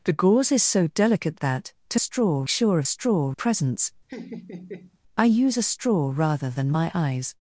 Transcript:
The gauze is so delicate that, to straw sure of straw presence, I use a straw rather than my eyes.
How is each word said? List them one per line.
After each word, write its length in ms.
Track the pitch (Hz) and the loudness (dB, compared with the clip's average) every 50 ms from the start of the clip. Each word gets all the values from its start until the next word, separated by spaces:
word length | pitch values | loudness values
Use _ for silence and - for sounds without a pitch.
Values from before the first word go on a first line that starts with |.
| _ | _
The 100 | - 160 | -2 0
gauze 380 | - - 185 214 254 269 - | 4 4 4 6 4 4 2
is 120 | 285 254 - | 2 2 2
so 240 | - - 196 175 | 2 2 2 0
delicate 540 | 156 _ - 202 233 226 - - 160 156 - | 2 _ 2 2 2 2 2 0 -4 -4 -2
that, 320 | - 135 131 131 - - _ _ _ _ | -2 -2 -2 -2 -6 -12 _ _ _ _
to 100 | - | -2
straw 500 | 233 - - - 254 233 190 151 139 135 - | -2 -2 -2 -2 0 2 2 2 0 -2 -4
sure 300 | - - 233 214 185 160 | -2 0 2 2 2 2
of 100 | |
straw 500 | 139 - - - - 254 214 170 139 135 | 0 -2 -6 -2 0 0 2 2 0 -2
presence, 600 | 135 - - 233 220 - 147 131 120 - - - - - _ _ 262 226 - - - - - - 185 175 - - - - - - _ _ _ _ _ | -4 -2 -2 -2 0 0 0 -2 0 -2 -6 -8 -8 -16 _ _ -14 -14 -12 -12 -14 -14 -14 -14 -16 -16 -14 -14 -16 -16 -16 -20 _ _ _ _ _
I 100 | - 220 | 2 2
use 300 | 233 214 233 262 269 233 | 4 4 4 2 2 0
a 60 | 240 | -2
straw 500 | 214 - - - - 254 220 170 143 135 | -4 -4 -6 -4 -2 0 2 2 0 0
rather 380 | 135 147 160 156 151 139 139 127 | 0 0 0 0 0 -2 -4 -4
than 180 | 123 139 135 139 | -4 -2 -2 0
my 220 | 147 160 165 165 | 0 0 -2 -2
eyes. 420 | - 180 160 139 131 127 127 - - _ _ _ | -2 -2 -2 -2 -2 -4 -6 -8 -12 _ _ _